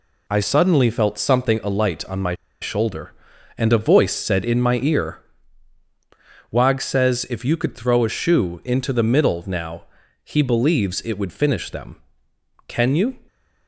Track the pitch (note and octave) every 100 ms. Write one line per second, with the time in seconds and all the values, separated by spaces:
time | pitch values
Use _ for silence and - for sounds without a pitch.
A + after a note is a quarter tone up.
0 | _ _ _ G#2+ - C#3 F#3 D#3 B2 A2+
1 | G#2+ - - B2+ B2 A2 G2+ G2+ G#2+ D#2+
2 | - F#2+ F#2 F2+ _ _ - G2+ A2+ D#2+
3 | D#2+ - _ - - - A#2 A2+ A2 F#3
4 | G2 - - G2 G#2+ A#2+ B2 B2 D3 C#3+
5 | D#2+ - _ _ _ - - _ _ _
6 | _ _ _ - _ A#2 B2+ C3+ - C3
7 | B2+ A#2+ - A#2 B2 D#3+ B2+ - B2 A#2+
8 | A2+ - - D#3+ F#2 F2 - B2+ C3 A#2+
9 | A2 C3 C#3 E2+ F#2 F2 E2 E2+ - _
10 | _ _ - D3+ C3 A#2 C#3 D#3 G2 F#2
11 | - G2+ F#2+ - D3 G#2 - D2+ A1+ -
12 | _ _ _ _ _ _ - - B2 D3
13 | A#3+ B3+ _ _ _ _